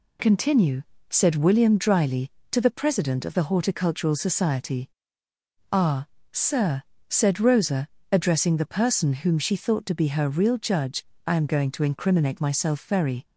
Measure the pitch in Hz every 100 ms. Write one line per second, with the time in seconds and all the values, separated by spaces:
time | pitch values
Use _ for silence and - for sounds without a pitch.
0 | _ _ 226 202 285 285 160 131 - -
1 | - - 180 156 156 214 226 208 214 185
2 | 143 127 131 - _ 247 233 - 302 294
3 | 135 131 165 160 147 185 190 - 180 156
4 | 160 151 190 - 170 131 - 127 131 _
5 | _ _ _ _ _ _ _ 196 170 135
6 | 143 - - - - 277 190 139 - -
7 | _ - 208 185 233 247 185 135 143 -
8 | _ 185 180 160 175 160 156 - 240 -
9 | 147 135 175 160 - 196 - 214 - 170
10 | 151 147 143 147 214 247 - 180 131 -
11 | - - - 170 147 147 139 - 147 143
12 | 190 180 143 127 143 143 165 147 - 196
13 | 143 123 -